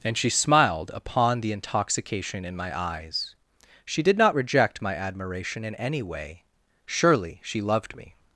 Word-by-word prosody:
And 115 +1 -2
she 120 - +2
smiled 145 - +5
upon 120 -1 +1
the 110 -1 -3
intoxication 95 -1 -3
in 90 +1 -9
my 90 0 -7
eyes; 80 -2 -5 0.5
she - - -2
did 195 +5 +4
not 215 -6 +6
reject 135 0 +2
my 95 -3 -3
admiration 95 +2 -7
in 110 0 -7
any 130 +5 -4
way; 85 -3 -10 0.4
surely 145 - +3
she 110 - -4
loved 105 -1 -2
me! - - -19
105 Hz, 160 wpm, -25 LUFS, 90-125 Hz, 0.5 s, not